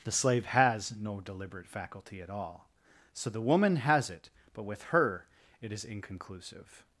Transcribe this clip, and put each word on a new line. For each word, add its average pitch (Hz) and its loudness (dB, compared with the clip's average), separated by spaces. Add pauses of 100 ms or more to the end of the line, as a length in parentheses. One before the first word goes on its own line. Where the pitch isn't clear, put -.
The 113 -4
slave 123 4
has 117 4
no 104 -6
deliberate 95 -12
faculty 98 -12
at 87 -14
all; 92 -8 (460)
so - -6
the 110 -6
woman 175 6
has 143 4
it, 85 -14 (240)
but 113 -10
with 101 -8
her 123 2 (340)
it 110 -8
is 104 -6
inconclusive. 98 -12 (160)